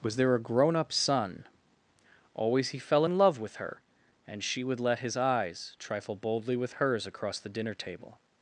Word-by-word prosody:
Was 110 -2 -3
there 130 0 +4
a 120 - +2
grown 130 +8 +3
up 160 -1 0
son, 125 -10 +1 0.9
always 125 +4 +1
he 140 - -8
fell 150 +4 +4
in 175 +3 +2
love 195 - +6
with 110 -2 -9
her, - - -8 0.5
and 105 -2 -10
she 125 - -1
would 130 -1 -3
let 120 -1 +1
his 125 -1 -4
eyes 125 -9 0
trifle 105 -1 -6
boldly 115 +4 -2
with 125 0 -3
hers 120 -8 0
across 100 +1 -6
the 105 - -12
dinner 110 +1 -5
table. - - -12
120 Hz, 195 wpm, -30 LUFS, 110-130 Hz, 0.9 s, love